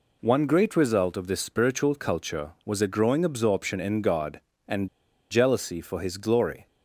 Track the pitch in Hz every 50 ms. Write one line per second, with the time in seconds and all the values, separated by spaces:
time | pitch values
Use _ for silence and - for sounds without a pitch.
0 | _ _ _ _ - 113 123 143 156 135 151 175 214 - - 170 151 120 110 101
1 | 92 92 - 101 92 92 95 - - - _ 110 117 131 127 - 147 143 143 -
2 | - - 90 - - - 87 78 73 78 - _ _ 107 107 98 107 98 95 107
3 | 110 117 135 156 180 170 143 113 113 110 98 92 - - - 95 82 101 107 110
4 | 98 107 85 80 76 76 73 - _ _ _ _ _ - 104 101 98 95 _ _
5 | _ _ _ _ _ _ - 117 123 131 127 101 - - 87 85 80 - 92 87
6 | 90 92 87 98 104 110 113 120 107 80 69 - - _ _ _